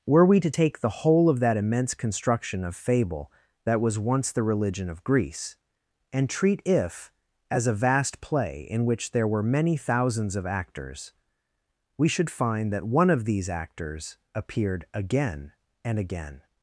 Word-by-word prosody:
Were 160 +6 +8
we 200 +2 +8
to 170 -4 0
take 160 +1 +1
the 120 -3 -3
whole 165 +1 +6
of 130 -6 +2
that 115 -3 +3
immense 120 +5 0
construction 115 -3 -2
of 85 0 -6
fable 95 - -1 0.3
that 115 -1 +2
was 115 -2 0
once 125 +4 0
the 120 - -1
religion 100 -4 -1
of 85 +2 -12
Greece, 130 -4 -1 0.6
and 135 0 0
treat 195 -1 +1
if 175 - 0 0.4
as 125 -1 +1
a 125 - +3
vast 130 +5 +1
play 70 +2 -3
in 115 +9 -3
which 120 -1 -1
there 115 -3 +1
were 105 0 0
many 150 +8 +2
thousands 120 -6 -1
of 95 -2 -4
actors, 80 -8 -7 0.8
we 150 +4 +4
should 165 0 0
find 110 -4 -2
that 100 -1 -4
one 165 +11 +5
of 125 -10 +2
these 100 -4 -2
actors 80 -2 -8 0.2
appeared 95 -6 -4
again 100 - -3 0.3
and 115 -2 -2
again. 85 -8 -8
115 Hz, 165 wpm, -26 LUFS, 95-130 Hz, 0.8 s, Were